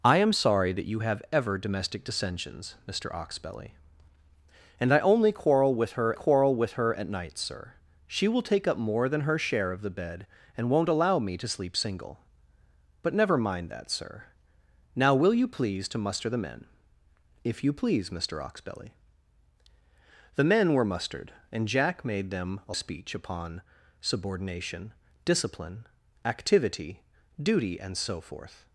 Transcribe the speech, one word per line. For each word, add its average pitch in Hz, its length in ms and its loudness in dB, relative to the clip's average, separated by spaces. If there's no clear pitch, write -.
"I 131 140 8
am 208 160 4
sorry 98 400 4
that 92 140 -4
you 107 120 -2
have 110 220 -2
ever 113 280 0
domestic 98 440 -4
dissensions, - 720 -6
Mister - 220 -6
Oxbelly." - 680 -10
"And 127 120 2
I 143 80 6
only 214 320 6
quarrel 135 440 4
with 113 160 0
her 113 260 0
quarrel 139 440 4
with 113 160 0
her 113 260 0
at 101 100 -6
night, 90 300 -6
sir. - 380 -10
She - 200 -2
will 233 140 2
take 202 260 0
up 143 120 0
more 113 280 0
than 151 140 0
her 156 160 0
share 101 360 0
of 95 100 -8
the 104 80 -4
bed, 90 360 -8
and 120 140 0
won't 160 180 4
allow 170 300 2
me 95 180 -2
to 110 120 -8
sleep 92 280 -6
single; - 420 -6
but 170 100 0
never 196 240 4
mind 92 320 0
that, - 220 -12
sir; - 340 -10
now 135 200 6
will 175 200 6
you 247 120 4
please 101 420 -2
to 120 100 -4
muster 101 320 -2
the 117 120 0
men?" 60 220 -10
"If 120 180 -2
you 143 120 2
please, 156 360 0
Mister 82 300 -4
Oxbelly." - 520 -12
The 139 100 4
men 190 280 6
were 120 180 4
mustered, - 400 -6
and 113 160 -2
Jack 139 380 0
made 98 240 -4
them 92 360 -4
a - 60 -10
speech - 400 -8
upon 85 480 -8
subordination, 92 920 -6
discipline, 107 640 -2
activity, 113 800 0
duty, 147 400 0
and 95 160 -8
so 90 260 -6
forth. - 440 -16